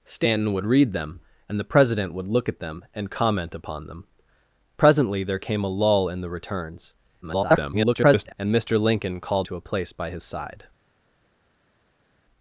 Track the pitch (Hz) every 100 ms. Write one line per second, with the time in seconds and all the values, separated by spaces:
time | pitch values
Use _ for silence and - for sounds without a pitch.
0 | - - 123 110 107 95 101 135 131 90
1 | 78 90 _ _ - 104 - 143 131 107
2 | 92 87 92 117 - - 85 78 - 107
3 | 101 - 113 101 85 80 - 76 78 82
4 | - _ _ _ _ _ _ - 151 147
5 | 113 98 95 95 - 107 98 95 107 101
6 | 92 90 90 87 - 95 82 85 - _
7 | _ _ 80 92 101 - 73 104 110 120
8 | 143 120 - - 101 110 - 110 107 110
9 | 95 90 - 98 90 87 - 101 87 -
10 | 85 87 - 78 73 - - _ _ _
11 | _ _ _ _ _ _ _ _ _ _
12 | _ _ _ _